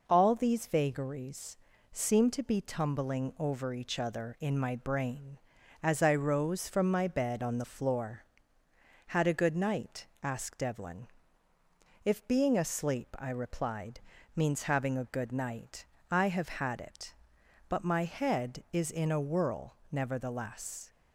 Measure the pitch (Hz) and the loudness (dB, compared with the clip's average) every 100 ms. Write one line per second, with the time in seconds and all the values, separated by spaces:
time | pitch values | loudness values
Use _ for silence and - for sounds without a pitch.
0 | - 175 196 233 247 233 - 160 143 127 | 6 6 6 6 2 0 0 2 2 -2
1 | 135 143 127 139 - - - _ _ - | -6 -6 -10 -10 -14 -16 -20 _ _ -6
2 | - 214 240 262 247 208 - - 151 143 | 4 6 6 2 0 -2 -2 -2 0 0
3 | 135 135 131 - 151 131 131 123 120 - | 0 0 -2 -2 -2 -2 -4 -6 -6 -4
4 | 120 113 117 117 147 139 127 123 135 139 | -4 -4 -8 -6 -2 0 0 -2 -2 -2
5 | 127 135 139 139 _ _ - - 160 156 | -2 -6 -14 -18 _ _ -20 -4 0 4
6 | 160 147 143 147 151 185 - 196 185 185 | 4 4 4 2 2 -2 -2 2 2 2
7 | 185 143 123 120 120 120 123 - 135 123 | 0 0 -2 -2 -2 -2 -4 -2 0 0
8 | 110 110 - _ _ _ _ _ _ - | -2 -10 -18 _ _ _ _ _ _ -20
9 | - 175 170 165 170 160 202 185 - - | -4 2 2 4 2 4 0 0 -4 -14
10 | - _ - - - - 127 110 92 87 | -18 _ -4 -4 -6 -4 -4 -4 -10 -10
11 | 120 - _ _ _ _ _ _ _ - | -16 -20 _ _ _ _ _ _ _ -4
12 | 208 208 - 254 277 220 160 - 147 127 | 0 0 2 4 6 4 2 0 0 0
13 | - - 135 123 120 - 127 107 107 120 | -4 -8 -6 -4 -6 -4 -4 -4 -8 -14
14 | - - - - 151 143 - 139 135 131 | -20 -20 -10 0 0 0 2 2 2 -2
15 | 123 131 120 131 127 117 - - - _ | -2 -4 -2 -2 -4 -6 -12 -18 -18 _
16 | _ 180 196 180 165 - 135 117 - - | _ 0 2 0 -4 -4 -4 -4 -10 -14
17 | - - - - _ - - 185 175 170 | -16 -16 -20 -20 _ -20 -6 -2 0 0
18 | 170 - 277 160 123 127 - 170 156 165 | 0 -2 0 0 -2 -8 -4 -2 -2 0
19 | 156 156 143 170 151 85 65 - - 139 | 0 2 0 2 2 -2 -10 -18 -6 -4
20 | 127 127 127 120 110 - - - - _ | -2 -2 -4 -4 -6 -10 -12 -12 -16 _
21 | _ | _